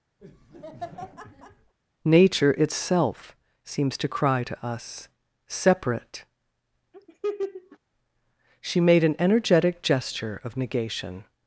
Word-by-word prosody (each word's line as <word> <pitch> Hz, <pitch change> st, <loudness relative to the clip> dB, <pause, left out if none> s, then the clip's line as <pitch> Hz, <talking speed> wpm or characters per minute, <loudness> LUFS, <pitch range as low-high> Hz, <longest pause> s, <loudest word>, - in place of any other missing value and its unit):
Nature 160 Hz, -3 st, +6 dB
itself 160 Hz, +3 st, -1 dB, 0.3 s
seems 140 Hz, -3 st, -3 dB
to 150 Hz, -, -4 dB
cry 130 Hz, -3 st, 0 dB
to 120 Hz, -, -10 dB
us, 120 Hz, -1 st, -10 dB, 0.4 s
'Separate!'" 185 Hz, -1 st, -1 dB, 2.4 s
She 180 Hz, -, -2 dB
made 170 Hz, -1 st, +6 dB
an 155 Hz, -2 st, +2 dB
energetic 175 Hz, -3 st, +3 dB
gesture 120 Hz, -, -2 dB
of 115 Hz, -, -10 dB
negation. 115 Hz, -7 st, -6 dB
150 Hz, 80 wpm, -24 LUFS, 120-175 Hz, 2.4 s, Nature